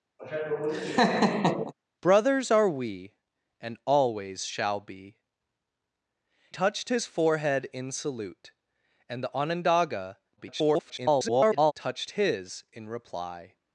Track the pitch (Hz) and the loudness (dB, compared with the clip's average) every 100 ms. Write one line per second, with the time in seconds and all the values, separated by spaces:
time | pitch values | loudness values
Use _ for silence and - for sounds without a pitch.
0 | _ _ - 156 156 151 156 - 175 - | _ _ -8 -6 -4 -2 -2 -4 -2 2
1 | 202 214 - - 175 - - - _ _ | 2 4 2 2 0 0 -6 -12 _ _
2 | 170 202 226 269 247 220 208 139 120 92 | 4 6 6 0 4 4 4 0 -6 -8
3 | 95 _ _ _ _ _ 117 113 - 143 | -12 _ _ _ _ _ -12 -8 2 4
4 | 127 107 98 95 - - 104 101 101 95 | 4 0 -8 -8 -8 -2 -2 -2 -6 -16
5 | 98 _ _ _ _ _ _ _ _ _ | -18 _ _ _ _ _ _ _ _ _
6 | _ _ _ _ _ - 190 208 - 240 | _ _ _ _ _ 0 0 0 -2 -2
7 | - - 160 156 151 135 131 127 131 - | -2 2 2 4 2 0 -2 -10 -8 -6
8 | 151 120 98 - - _ _ _ _ _ | -6 -6 -10 -10 -20 _ _ _ _ _
9 | _ 123 123 131 147 170 175 170 165 107 | _ -8 -4 -2 -2 0 2 2 2 -4
10 | 92 98 _ _ 98 - 151 151 - - | -8 -14 _ _ -12 0 2 2 0 -2
11 | 123 143 113 120 220 208 151 - 131 - | 2 2 2 4 4 4 2 2 -6 -6
12 | - - 196 107 92 - _ 120 107 117 | -8 -2 0 0 -6 -16 _ -16 -10 -10
13 | _ 87 87 87 90 _ _ | _ -8 -8 -12 -18 _ _